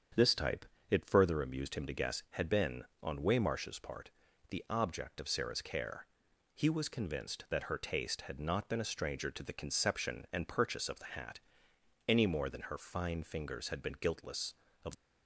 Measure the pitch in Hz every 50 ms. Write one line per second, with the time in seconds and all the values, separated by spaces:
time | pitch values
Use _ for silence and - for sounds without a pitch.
0 | _ _ - 113 117 - - - 78 62 - - - - _ _ _ - 104 87
1 | - - - 101 95 82 82 76 69 65 65 67 69 - - - 73 69 71 -
2 | 67 62 - - - _ - - 87 80 104 104 92 69 62 60 - - _ _
3 | - 80 76 69 73 95 120 127 107 80 67 - - - - - - - 65 -
4 | - - _ _ _ _ _ _ _ _ - 85 - - 104 113 113 90 85 -
5 | - - _ - 73 - - - 62 60 57 - - - - 76 60 50 - -
6 | - _ _ _ _ _ _ _ _ _ _ - - 156 160 160 147 - - 131
7 | 107 78 76 67 52 - - - - _ 80 73 - - 80 71 - - - 73
8 | 60 - - - - - 71 67 73 80 87 101 - - 113 113 107 - - -
9 | 85 76 69 67 - 69 - - 69 - - - - 71 - - - 101 - -
10 | - - 62 60 - _ - 90 - - - - 120 - - - - - - -
11 | - - - - 62 57 - - _ _ _ _ _ _ _ _ _ _ _ _
12 | _ - 113 117 113 95 80 76 69 67 - - - - 76 71 - - - 90
13 | 90 87 85 82 78 - - 80 76 69 67 57 - - - 71 - - 65 -
14 | - 85 80 - - - - - - - - _ _ _ _ _ - 85 85 _
15 | _ _ _ _ _